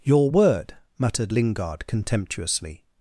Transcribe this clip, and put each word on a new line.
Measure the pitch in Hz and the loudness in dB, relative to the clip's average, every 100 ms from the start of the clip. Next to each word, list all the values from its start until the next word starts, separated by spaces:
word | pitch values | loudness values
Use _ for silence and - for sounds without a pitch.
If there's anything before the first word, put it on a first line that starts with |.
"Your | - 143 139 | 4 4 4
word," | 170 202 95 - - _ _ | 4 4 2 -4 -18 _ _
muttered | 123 - 104 | -2 -2 -2
Lingard, | 113 113 104 87 78 - | 0 0 -2 -6 -8 -6
contemptuously. | 113 104 110 92 - 85 - 82 78 _ _ | -4 -2 -2 -2 -8 -6 -6 -8 -16 _ _